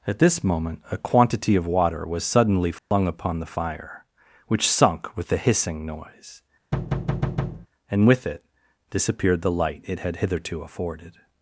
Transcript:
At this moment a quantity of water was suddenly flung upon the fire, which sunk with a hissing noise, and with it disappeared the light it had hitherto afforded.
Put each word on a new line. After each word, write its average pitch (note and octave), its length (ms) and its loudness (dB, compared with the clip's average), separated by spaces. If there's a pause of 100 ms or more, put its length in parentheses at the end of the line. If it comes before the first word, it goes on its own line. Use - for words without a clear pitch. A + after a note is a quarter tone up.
At G#2 140 0
this E3+ 260 4
moment E2 360 0 (120)
a - 40 -4
quantity A#2 600 4
of E2+ 100 0
water E2+ 400 0
was E2+ 160 -4
suddenly G2 480 2
flung G2 360 0
upon E2+ 340 -4
the - 120 -12
fire, - 520 -8 (420)
which - 220 0
sunk - 480 2
with - 160 -6
a E2+ 40 0
hissing D#2+ 480 0
noise, - 560 -14 (1500)
and G#2 160 4
with B2 200 4
it - 180 -8 (440)
disappeared F#2 540 0
the F#2 80 0
light D#2+ 340 -2
it F#2 140 -6
had E2+ 180 -6
hitherto E2+ 460 -4
afforded. E2+ 540 -10 (240)